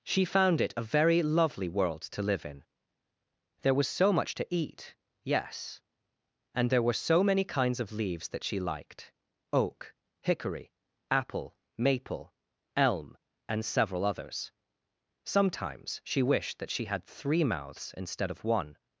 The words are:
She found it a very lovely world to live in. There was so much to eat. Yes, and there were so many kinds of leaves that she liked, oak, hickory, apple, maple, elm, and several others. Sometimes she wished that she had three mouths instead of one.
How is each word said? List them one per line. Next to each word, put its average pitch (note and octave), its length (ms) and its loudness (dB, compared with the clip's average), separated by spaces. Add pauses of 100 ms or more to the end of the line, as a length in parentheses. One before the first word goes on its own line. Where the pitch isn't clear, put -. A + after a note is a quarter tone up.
She - 220 2
found F#3 360 4
it G2+ 160 2
a A#2 60 -4
very D#3+ 380 4
lovely D3+ 480 2
world F2 320 0
to - 200 -6
live G2+ 240 0
in. C#2+ 180 -10 (960)
There C3+ 120 4
was C#3 140 2
so G3 240 2
much D3+ 240 0
to - 140 -4
eat. - 460 -4 (280)
Yes, - 580 -4 (760)
and A#2+ 160 2
there B2+ 100 4
were A#2 260 0
so E3+ 160 4
many G3 200 2
kinds B2+ 360 0
of G#2+ 120 -4
leaves G2+ 380 -2
that - 140 -6
she G2+ 160 -2
liked, E2 520 -6 (420)
oak, - 400 0 (280)
hickory, F2 500 -2 (400)
apple, G2+ 440 -2 (220)
maple, A#2+ 560 -2 (420)
elm, F#2 400 2 (320)
and A2 160 -2
several F#2+ 400 0
others. F#2 480 -4 (720)
Sometimes F3 800 -2
she - 200 0
wished B2 340 0
that - 140 -8
she - 140 -4
had G2+ 200 -4
three D#3+ 380 -2
mouths D2 520 -4
instead F#2 360 -4
of F2 120 -8
one. F#2 340 0 (240)